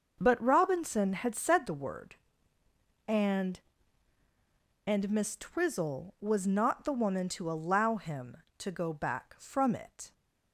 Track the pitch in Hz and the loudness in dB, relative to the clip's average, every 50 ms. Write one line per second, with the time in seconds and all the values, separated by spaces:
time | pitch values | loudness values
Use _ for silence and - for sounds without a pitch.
0 | _ _ _ - 180 240 247 - 220 247 277 330 370 370 381 349 311 - - 220 | _ _ _ 4 4 4 4 6 4 4 6 6 6 4 2 0 -2 -2 -2 0
1 | 202 190 190 - - 247 214 - - - 339 359 262 214 160 139 139 110 76 - | 0 0 -2 -2 -4 -4 -4 -2 2 2 2 2 2 -4 -8 -6 -6 -8 -8 -10
2 | - - - _ _ _ _ _ _ _ _ _ _ _ _ _ _ _ _ _ | -14 -18 -20 _ _ _ _ _ _ _ _ _ _ _ _ _ _ _ _ _
3 | _ - 220 214 208 202 196 190 190 185 180 - _ _ _ _ _ _ _ _ | _ 0 0 2 2 2 2 0 0 -2 -4 -8 _ _ _ _ _ _ _ _
4 | _ _ _ _ _ _ _ _ _ _ _ _ _ _ _ _ _ 190 214 202 | _ _ _ _ _ _ _ _ _ _ _ _ _ _ _ _ _ 0 0 0
5 | 196 196 214 214 202 - - - - - - 330 359 339 240 - 165 151 135 135 | 0 0 0 0 0 -2 -6 -12 -14 -8 -2 -2 -2 0 0 -2 -4 -2 -4 -8
6 | 165 190 _ _ 208 208 220 202 180 196 190 208 220 262 - - - 302 285 240 | -10 -14 _ _ -2 0 0 2 2 2 2 4 2 2 0 0 -4 -4 0 0
7 | 226 202 190 185 185 185 - - 180 165 165 160 160 170 190 202 220 226 226 196 | 0 0 0 0 -2 -4 -4 -6 -4 -4 -4 -4 -2 0 2 2 2 2 0 -2
8 | - 165 151 135 123 123 123 - _ _ _ _ - 202 170 - 170 165 160 147 | -4 -6 -6 -6 -8 -10 -16 -20 _ _ _ _ -8 -8 -4 -4 -4 -4 -4 -4
9 | - 147 120 - - _ - _ - - - 269 269 254 165 - - - _ - | -2 -2 -2 -4 -6 _ -20 _ -20 -6 0 2 2 2 2 -2 -6 -16 _ -18
10 | - - _ _ _ _ _ _ _ _ | -18 -18 _ _ _ _ _ _ _ _